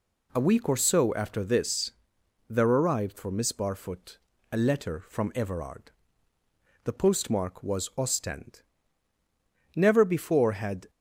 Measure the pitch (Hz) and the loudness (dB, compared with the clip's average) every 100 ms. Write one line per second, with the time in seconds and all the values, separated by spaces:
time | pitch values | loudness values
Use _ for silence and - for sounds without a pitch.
0 | _ _ _ 127 143 226 - 127 - 180 | _ _ _ -2 2 2 0 0 2 4
1 | 117 - 107 110 95 113 78 - - _ | 2 0 -4 -6 0 0 0 -6 -6 _
2 | _ _ _ _ _ 117 117 123 170 127 | _ _ _ _ _ 0 4 4 2 0
3 | 101 - 98 98 117 - 98 98 - 90 | -2 -6 -6 -2 -4 -2 -4 -4 -8 -12
4 | - - _ _ _ 110 120 143 - 78 | -14 -20 _ _ _ 0 0 0 -4 -8
5 | - - 104 127 101 87 69 - - _ | -8 -6 -4 -4 -4 -6 -8 -14 -20 _
6 | _ _ _ _ _ _ _ _ - - | _ _ _ _ _ _ _ _ -8 2
7 | 190 196 - 107 92 - 98 98 - - | 2 2 0 -2 -2 -6 -4 -4 -4 -6
8 | 127 - - 71 - - _ _ _ _ | -4 -4 -4 -10 -14 -20 _ _ _ _
9 | _ _ _ _ _ _ _ 156 196 220 | _ _ _ _ _ _ _ 2 4 6
10 | 202 170 - 156 117 98 104 95 - _ | 4 2 2 4 4 0 -6 -6 -10 _